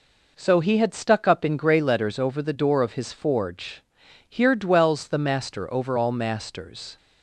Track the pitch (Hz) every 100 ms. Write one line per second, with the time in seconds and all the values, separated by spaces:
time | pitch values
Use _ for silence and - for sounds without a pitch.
0 | _ _ _ _ - 175 165 220 220 -
1 | - 214 - 170 151 151 156 160 147 113
2 | 107 104 131 139 147 135 143 143 120 -
3 | 117 - 156 123 92 90 - - _ _
4 | _ - _ - 247 247 190 175 160 151
5 | - 147 147 135 - - 90 127 127 123
6 | 120 123 113 110 - - 85 - - -
7 | _ _